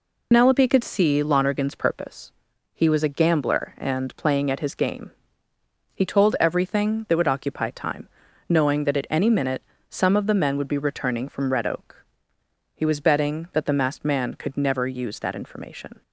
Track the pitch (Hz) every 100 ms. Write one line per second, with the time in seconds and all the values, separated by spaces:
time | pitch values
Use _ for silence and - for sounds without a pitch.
0 | _ _ _ 233 247 262 254 262 - -
1 | 160 143 147 139 139 139 139 - - -
2 | - - - _ _ _ _ _ 160 156
3 | 151 143 160 165 123 73 - - 139 131
4 | 131 - 156 139 143 135 143 - 131 -
5 | - _ _ _ _ _ _ _ _ _
6 | 185 202 208 208 165 175 185 208 208 220
7 | 220 165 156 135 139 - 113 - 165 -
8 | 165 _ _ _ _ 165 147 147 147 139
9 | - 156 214 208 127 131 _ _ _ -
10 | 185 202 202 208 147 143 139 143 143 -
11 | 131 120 135 - 135 127 104 - _ -
12 | _ _ _ _ _ _ _ _ 156 147
13 | 165 147 147 156 165 160 - 143 131 -
14 | 151 139 123 123 143 143 139 131 127 127
15 | 120 - 95 98 - - - - - -
16 | _